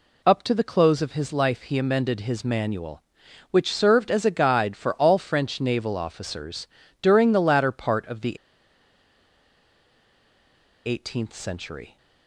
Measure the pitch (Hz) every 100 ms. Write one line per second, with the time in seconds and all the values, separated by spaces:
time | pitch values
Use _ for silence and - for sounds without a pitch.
0 | _ _ - 190 - 214 - - 160 147
1 | 151 156 143 143 135 123 - 135 131 135
2 | 127 110 104 117 123 113 107 95 82 73
3 | _ _ - - _ 185 - - 208 233
4 | 214 208 214 170 139 123 104 101 123 -
5 | 151 185 - 151 135 - 131 120 107 95
6 | 82 - 92 82 76 - - _ _ _
7 | 190 208 233 208 165 143 135 - - 110
8 | - 113 120 - _ _ _ _ _ _
9 | _ _ _ _ _ _ _ _ _ _
10 | _ _ _ _ _ _ _ _ 123 120
11 | - 123 110 - - 90 - 73 60 _
12 | _ _